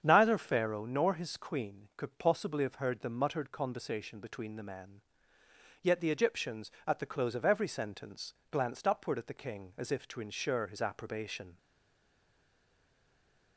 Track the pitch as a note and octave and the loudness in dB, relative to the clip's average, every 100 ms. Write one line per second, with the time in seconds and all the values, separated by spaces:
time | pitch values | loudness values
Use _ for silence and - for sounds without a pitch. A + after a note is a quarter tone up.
0 | D3+ F3 A3 G#3+ - B2 A2 G#2+ A2+ C3+ | 10 10 10 4 2 2 2 -2 -2 2
1 | F3 E3 E3+ - - D3+ G#2 G2 G#2 - | 2 2 -6 -8 -4 -4 -4 -10 -20 -10
2 | - _ E3 D#3+ G3 D3 C3+ - C3 A#2 | -10 _ 2 2 0 0 0 0 -2 0
3 | B2 A#2 C#3+ E3 C3+ - C3+ A#2+ - A2 | -4 0 0 0 -6 -4 -4 -4 -4 -6
4 | - G#2+ G#2+ - A2 G#2+ G2+ F#2+ F#2+ G2 | -6 -12 -10 -8 -8 -8 -8 -10 -12 -20
5 | _ _ _ _ _ - - - F3 F3 | _ _ _ _ _ -20 -20 -2 2 4
6 | E3 D3+ A3+ - C#3 A2 G#2+ - - D#3 | 2 4 2 2 -6 -6 -10 -6 -2 -2
7 | - D3 B2 A#2 D#3 G3+ G3+ - G#2+ G2 | -2 0 0 2 2 2 0 -4 -6 -8
8 | G#2 G2 - - _ D3 B2 - G3 - | -12 -12 -14 -14 _ -2 -2 0 0 0
9 | - B2 - - C3 G2+ F#2+ - B2 C#3+ | -2 -4 -4 -10 -8 -8 -12 -10 -4 -4
10 | - B2+ G#2+ - D3 B2 G2+ G2 A2 - | -4 -10 -8 -4 0 0 -2 -2 -4 -4
11 | A2 A2 G#2+ - G2 E2 _ _ _ _ | -8 -6 -6 -8 -10 -16 _ _ _ _
12 | _ _ _ _ _ _ _ _ _ _ | _ _ _ _ _ _ _ _ _ _
13 | _ _ _ _ _ | _ _ _ _ _